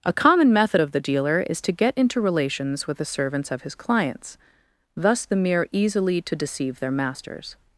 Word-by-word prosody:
A 180 - 0
common 305 - +6
method 210 -4 +4
of 150 -3 +1
the 140 - 0
dealer 145 +5 0
is 160 +1 -4
to 195 - -1
get 225 +9 +1
into 250 -1 +2
relations 140 -6 -2
with 150 -2 -6
the 155 - -4
servants 140 -1 -4
of 130 0 -6
his 140 - -10
clients, 235 -1 -2 0.6
thus 220 +4 +1
the 205 - -2
mere 180 -3 +1
easily 200 -3 0
to 165 -1 -5
deceive 140 -3 -5
their 130 0 -4
masters. 135 -1 -6
165 Hz, 195 wpm, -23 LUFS, 140-205 Hz, 0.6 s, common